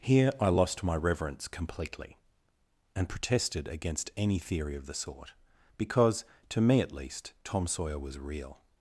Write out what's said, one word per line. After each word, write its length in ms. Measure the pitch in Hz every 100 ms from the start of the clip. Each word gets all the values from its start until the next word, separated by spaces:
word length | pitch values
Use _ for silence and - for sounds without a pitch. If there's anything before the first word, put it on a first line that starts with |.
Here 280 | - 131 131 -
I 100 | 98
lost 320 | 90 90 -
my 140 | 90
reverence 520 | 80 85 82 78 69 -
completely, 680 | - 82 - 82 - - - _ _ _ _ _ _ _
and 120 | - 90
protested 600 | - - 123 - 82 69
against 420 | 80 87 76 - -
any 220 | 104 95
theory 360 | - 85 73
of 120 | 71 69
the 80 |
sort, 380 | 71 - 71 - _ _ _ _ -
because, 460 | 107 127 117 104 - _ _
to 100 | 113
me 180 | 113 131
at 140 | 85
least, 400 | 71 67 - - _
Tom 240 | - 98 87
Sawyer 300 | - 78 73
was 200 | 69 69
real. 420 | 71 76 65 71 _ _